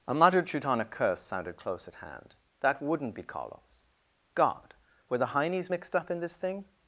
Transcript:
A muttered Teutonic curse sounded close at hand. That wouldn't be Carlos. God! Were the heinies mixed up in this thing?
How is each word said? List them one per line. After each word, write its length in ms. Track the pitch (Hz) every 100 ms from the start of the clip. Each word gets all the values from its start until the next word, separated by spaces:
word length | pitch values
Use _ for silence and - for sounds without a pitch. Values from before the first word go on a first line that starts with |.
| -
A 60 |
muttered 340 | 143 175 185 180
Teutonic 420 | 151 139 120 110
curse 320 | - 117 87
sounded 360 | - 92 85 85
close 300 | - 90 -
at 80 |
hand. 400 | - 82 65 - - _ _
That 200 | 139 139
wouldn't 340 | 143 160 131
be 80 | 113
Carlos. 720 | - 76 57 - _ - - _ _ _ _
God! 400 | - 143 73 - - _ _ _
Were 100 | 123
the 180 | 123 143
heinies 340 | 156 185 180
mixed 260 | 175 -
up 140 | 180 165
in 120 | 175
this 160 | 170 -
thing? 280 | 185 196 196 _